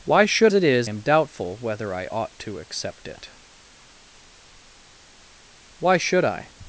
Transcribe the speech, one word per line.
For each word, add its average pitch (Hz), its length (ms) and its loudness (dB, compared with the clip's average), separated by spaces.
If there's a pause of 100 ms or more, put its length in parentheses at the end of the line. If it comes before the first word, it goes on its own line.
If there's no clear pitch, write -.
"Why 180 200 4
should 214 280 4
it 196 120 2
is, 123 260 2
am 107 160 -8
doubtful 117 600 0
whether 107 340 -6
I 90 160 -6
ought - 300 -6
to 101 180 -10
accept - 500 -12
it." - 220 -18 (2500)
"Why 180 200 4
should 180 260 2
I?" 104 260 -4 (200)